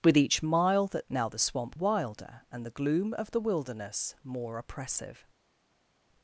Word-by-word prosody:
With 165 -2 +8
each 145 - +5
mile 180 +5 +3
that - - -7
now 120 -4 -1
the 110 - -11
swamp 120 +2 +4
wilder 155 - -3
and 120 -1 -10
the - - -10
gloom 160 - -1
of 215 -1 -6
the 230 - -1
wilderness 125 - -3
more 120 -4 -8
oppressive. 130 +2 0
140 Hz, 155 wpm, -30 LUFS, 120-185 Hz, -, With